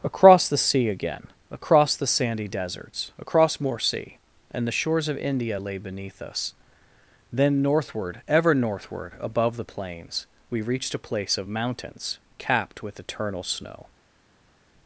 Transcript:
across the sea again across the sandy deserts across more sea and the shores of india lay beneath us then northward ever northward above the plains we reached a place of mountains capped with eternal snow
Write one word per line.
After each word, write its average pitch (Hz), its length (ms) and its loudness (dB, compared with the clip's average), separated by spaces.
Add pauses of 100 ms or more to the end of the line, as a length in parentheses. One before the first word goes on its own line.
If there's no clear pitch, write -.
across - 440 10
the 147 100 0
sea 123 320 2
again 85 360 -4 (260)
across 147 440 4
the 135 120 -4
sandy 113 400 0
deserts 95 720 -8
across - 420 2
more 135 160 -2
sea - 400 -6 (320)
and 120 180 -2
the 117 40 -2
shores 160 360 0
of 147 120 -2
india 120 400 -2
lay 98 200 -4
beneath 95 440 -10
us - 320 -8 (800)
then 139 280 2
northward 117 640 -2
ever 160 280 4
northward 95 680 -4
above 117 380 0
the 113 80 -6
plains 90 600 -10 (240)
we 117 120 -2
reached 123 320 -4
a 127 60 -6
place 104 380 -4
of 98 120 -8
mountains - 720 -6 (180)
capped - 460 -2
with 104 160 -10
eternal 98 440 -6
snow - 440 -10 (1000)